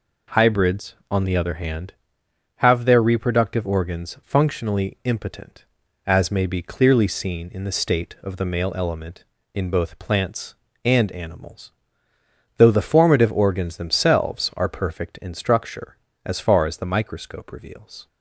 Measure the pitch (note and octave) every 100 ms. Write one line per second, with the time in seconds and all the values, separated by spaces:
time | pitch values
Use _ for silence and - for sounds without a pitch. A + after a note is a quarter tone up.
0 | _ _ _ - A2+ G#2 F#2 G2 - _
1 | _ G2+ F#2+ F2+ F2 E2 E2+ D#2+ F2+ _
2 | _ _ _ _ _ _ B2 B2 A#2+ B2
3 | A2+ A#2 B2+ A#2 A2 A#2 G#2 G2 F2 E2+
4 | E2+ - _ C#3 D3+ - A2+ G2+ F#2+ -
5 | B2 A2+ G2 - - - _ _ _ _
6 | - F#2+ F#2 G2+ F#2 F#2 - - C3 B2+
7 | G#2 - F#2+ E2+ F2 F#2+ G2 - - E2+
8 | E2+ - F#2+ F#2 F#2+ F2 F#2 F#2 F2 E2
9 | E2 - _ _ _ G2+ F#2 F#2 E2+ -
10 | - G#2 F#2+ - - _ _ _ A#2+ B2+
11 | G#2 F2+ E2+ E2 - - - _ _ _
12 | _ _ _ _ _ - A#2 G#2 - D#3
13 | E3 C3+ A2 - G2+ F#2 F2 - E2+ -
14 | E3 B2+ - - - - F#2+ - F2+ -
15 | E2+ - F#2 E2+ - A2+ - - - _
16 | _ _ - - - F#2+ D#2 - F#2 F#2+
17 | A2 - - - - - - - G#2+ -
18 | - _